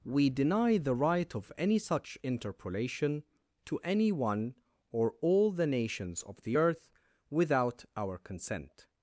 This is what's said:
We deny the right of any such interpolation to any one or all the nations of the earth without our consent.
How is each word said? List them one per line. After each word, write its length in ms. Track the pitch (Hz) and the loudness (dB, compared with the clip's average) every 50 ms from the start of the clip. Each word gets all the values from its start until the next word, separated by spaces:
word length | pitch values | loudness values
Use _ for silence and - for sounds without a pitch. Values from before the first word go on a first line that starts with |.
| _ | _
We 280 | 120 127 143 143 135 | -2 2 4 4 4
deny 480 | 131 131 139 151 185 220 233 233 226 196 | 4 2 2 2 2 2 4 4 2 2
the 160 | 143 135 127 | 2 0 0
right 380 | 120 143 160 175 175 170 - - | 2 2 2 2 0 -2 -2 -6
of 160 | 107 90 - - | -8 -8 -10 -8
any 200 | - 160 202 220 | -2 0 2 2
such 400 | 208 - - 165 143 - - - - | 2 2 0 -2 -2 -2 -8 -16 -8
interpolation 1000 | - 131 127 117 - 104 95 _ - 95 92 101 120 127 - - 147 147 147 147 - _ _ _ _ _ _ _ _ | -4 -4 -4 -2 -4 -8 -10 _ -8 -6 -2 -2 -2 -4 -2 -2 0 0 0 -4 -8 _ _ _ _ _ _ _ _
to 140 | - 156 156 | -6 -6 -4
any 340 | - 170 196 214 220 214 | -2 0 2 2 2 2
one 440 | 196 147 123 107 104 104 110 120 131 _ _ _ _ _ _ _ | 2 2 0 0 0 0 -2 -4 -8 _ _ _ _ _ _ _
or 240 | - 113 113 113 - _ | 0 0 0 0 0 _
all 300 | - 165 185 196 208 214 | 0 2 4 4 4 2
the 160 | 190 170 170 | 2 0 0
nations 560 | 151 135 123 117 110 - - 98 90 87 - | 0 2 0 0 -2 -4 -6 -6 -6 -6 -8
of 200 | - - - - | -10 -12 -16 -10
the 160 | - 110 117 | -6 -2 2
earth 340 | 151 160 170 160 165 - _ _ _ _ _ _ _ _ _ | 2 2 2 0 -2 -12 _ _ _ _ _ _ _ _ _
without 540 | 143 160 175 151 147 131 123 123 117 - - _ _ | 0 0 2 2 2 2 2 0 -2 -6 -20 _ _
our 220 | 107 104 98 92 87 | -6 -6 -6 -6 -8
consent. 720 | _ - 98 87 - - 110 85 71 - _ - - _ _ _ | _ -12 -12 -10 -6 -6 -6 -6 -8 -12 _ -20 -20 _ _ _